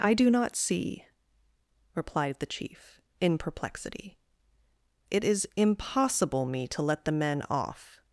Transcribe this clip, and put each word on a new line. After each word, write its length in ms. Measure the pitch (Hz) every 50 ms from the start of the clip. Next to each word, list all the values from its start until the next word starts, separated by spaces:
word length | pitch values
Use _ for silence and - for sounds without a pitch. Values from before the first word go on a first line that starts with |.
| 208
"I 120 | 208 226
do 160 | 220 254 247
not 240 | 233 240 240 - -
see," 500 | - - - 190 175 - - - - - _ _ _ _ _ _ _ _ _ _ _ _ _ _ _ _ _ _
replied 480 | 165 - - - 160 147 139 135 _
the 60 | 143
chief, 560 | - - - - - - - - - - _ _ _ _ _
in 180 | 185 175 165
perplexity. 800 | 156 - 165 - - - - - - - - - - - 196 - _ _ _ _ _ _ _ _ _ _ _ _ _ _ _ _ _ _ _
"It 140 | - 202 -
is 220 | - 208 196 - - _
impossible 880 | - 214 214 208 - - - - 269 269 262 - - 190 139 - 135 131
me 220 | 127 131 131 127 -
to 120 | - -
let 220 | 147 147 151 - _
the 80 | 156
men 320 | 156 151 151 147 143 143 - -
off." 500 | - 139 117 - - - - - - _ _ _